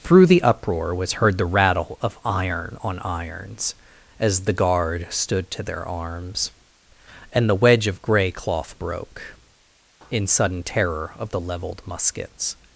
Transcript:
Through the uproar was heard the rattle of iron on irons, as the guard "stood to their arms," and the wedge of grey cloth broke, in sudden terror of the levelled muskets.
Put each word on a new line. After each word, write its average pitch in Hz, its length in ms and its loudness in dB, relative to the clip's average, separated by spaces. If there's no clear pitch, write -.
Through 185 240 8
the 175 160 6
uproar 87 540 0
was 90 180 -2
heard 101 240 2
the 92 80 0
rattle 90 560 2
of 113 240 -4
iron 92 540 -4
on 92 200 -6
irons, 87 760 -8
as 95 260 0
the 107 80 0
guard 87 560 0
"stood - 420 -2
to - 100 -8
their 85 260 -8
arms," 85 680 -6
and 120 160 2
the 101 60 4
wedge 117 300 4
of 98 160 -4
grey 98 300 2
cloth - 480 -6
broke, - 580 -10
in 104 160 -2
sudden 92 360 0
terror 82 540 -2
of 107 140 -10
the 95 100 -4
levelled 87 440 -8
muskets. - 720 -6